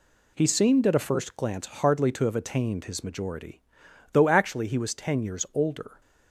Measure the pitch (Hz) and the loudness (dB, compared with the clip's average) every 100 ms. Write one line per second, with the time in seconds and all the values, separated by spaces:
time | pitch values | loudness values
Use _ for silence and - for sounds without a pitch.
0 | _ _ _ - 160 - 214 269 220 156 | _ _ _ -2 0 4 4 4 4 2
1 | - 131 - - 120 95 - - 143 147 | 0 -4 -4 -6 -6 -6 -10 0 2 2
2 | 135 127 120 110 - 131 120 95 - 92 | 0 0 -2 -2 -4 -2 -2 -4 -6 -10
3 | 92 90 95 82 - - _ _ - - | -8 -6 -8 -8 -12 -18 _ _ -20 -20
4 | _ 147 151 175 196 123 110 127 113 - | _ 4 6 6 4 -6 -4 -2 -4 -6
5 | - 139 107 92 - - 156 143 - - | -2 -2 -2 -6 -6 -2 -2 -4 -14 -18
6 | _ _ _ | _ _ _